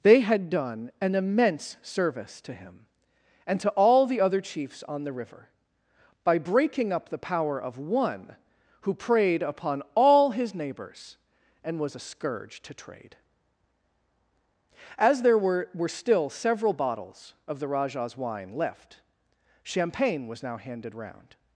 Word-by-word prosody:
They 225 +6 +10
had 210 -6 +1
done 120 -9 -4
an 190 -1 0
immense 195 -2 +1
service - - -4
to - - -12
him, - - -20 0.6
and 190 +1 -1
to 205 - +2
all 240 +7 +7
the 255 -2 -1
other 195 0 +3
chiefs 155 -8 -9
on 145 -1 -8
the 140 -1 -6
river, 120 -4 -13 0.7
by 170 -1 +4
breaking 235 - +1
up 170 -2 -3
the 160 - -6
power 155 -6 -2
of 125 0 -9
one 205 - -3 0.5
who 195 -2 -2
preyed 205 -7 +2
upon 145 -1 -4
all 280 +4 +8
his 240 -5 -4
neighbors, 145 -6 -10 0.5
and 165 0 -6
was 145 -2 -4
a - - -12
scourge - - -8
to - - -14
trade. - - -19 1.8
As 280 -3 +5
there 240 -2 +7
were 185 -3 0
were 170 -1 -2
still 160 - +1
several 225 -2 0
bottles - - -6
of 150 -2 -7
the 150 - -5
rajah's 140 -4 -4
wine 110 -7 -8
left, - - -6 0.6
champagne 175 - -2
was 115 +1 -12
now 120 -3 -7
handed 115 -2 -12
round. 110 -4 -15
175 Hz, 150 wpm, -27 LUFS, 140-220 Hz, 1.8 s, They